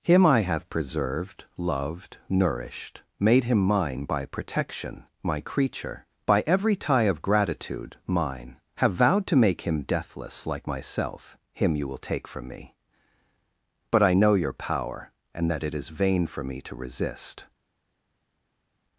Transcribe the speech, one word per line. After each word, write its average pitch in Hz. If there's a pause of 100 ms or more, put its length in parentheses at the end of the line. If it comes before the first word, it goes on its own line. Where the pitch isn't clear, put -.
Him 185
I 135
have 87
preserved, 73 (120)
loved, 82 (100)
nourished; 76 (160)
made 117
him 120
mine 87
by 71
protection, - (180)
my 78
creature; 71 (180)
by 104
every 190
tie 131
of 92
gratitude, 85 (100)
mine; 67 (200)
have 110
vowed 143
to -
make 110
him 78
deathless 78
like 71
myself; 67 (160)
him 85
you 73
will 65
take -
from 62
me. 60 (1160)
But 107
I 92
know 104
your 76
power, 62 (220)
and 85
that 78
it 76
is 71
vain 90
for 69
me 67
to -
resist. 64 (1500)